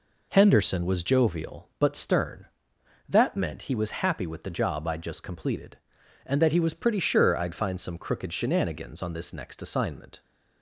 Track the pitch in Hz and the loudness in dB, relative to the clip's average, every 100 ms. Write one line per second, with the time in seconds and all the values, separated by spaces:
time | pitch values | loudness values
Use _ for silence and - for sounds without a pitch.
0 | _ _ _ 185 208 120 - 90 87 92 | _ _ _ 6 8 6 4 -2 0 0
1 | - 127 117 80 - 78 - _ - - | 2 4 4 0 -8 -12 -18 _ 0 2
2 | - 170 78 - - _ _ _ _ _ | 2 2 0 -8 -20 _ _ _ _ _
3 | - 190 247 202 180 - - 117 107 - | 2 2 4 0 -4 -4 -4 -2 -2 -2
4 | 185 - 87 80 95 85 104 76 80 80 | -2 -2 -4 -4 -8 -2 -2 -2 -4 -4
5 | 82 80 - 87 143 92 71 - _ _ | -6 -8 -8 -6 -4 -4 -8 -20 _ _
6 | _ _ - 143 156 165 165 - 240 - | _ _ -4 2 4 4 0 0 -2 0
7 | - 226 107 73 87 - 101 92 - 85 | 0 4 4 2 -2 -2 -2 -2 -6 -8
8 | - 123 90 - 120 175 98 76 65 64 | -6 -6 -4 -4 0 0 0 -4 -10 -8
9 | 90 82 - 73 60 - 92 135 104 73 | -6 -4 -6 -8 -10 -8 -4 -2 -2 -6
10 | - - _ _ _ _ | -16 -20 _ _ _ _